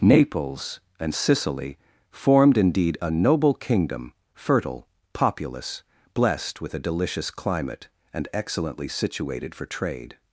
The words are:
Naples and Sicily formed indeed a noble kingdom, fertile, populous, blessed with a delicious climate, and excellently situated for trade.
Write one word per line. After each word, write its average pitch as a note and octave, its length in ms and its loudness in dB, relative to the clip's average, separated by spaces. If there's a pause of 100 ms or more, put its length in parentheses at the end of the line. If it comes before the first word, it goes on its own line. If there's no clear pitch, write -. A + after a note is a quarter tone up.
Naples D#2+ 760 4 (200)
and E2 140 -4
Sicily C#2 640 -2 (320)
formed C3+ 480 6
indeed F2+ 460 2
a E2 80 -4
noble C#3 420 2
kingdom, C#2+ 600 -2 (200)
fertile, C2+ 540 -2 (260)
populous, C#2+ 720 -4 (320)
blessed G#2+ 460 0
with D#2+ 120 -6
a D#2+ 60 -6
delicious E2+ 520 -4
climate, D#2 580 -6 (240)
and D#2 200 -6
excellently D#2+ 540 -6
situated C#2 640 -6
for - 120 -10
trade. B1+ 520 -8 (160)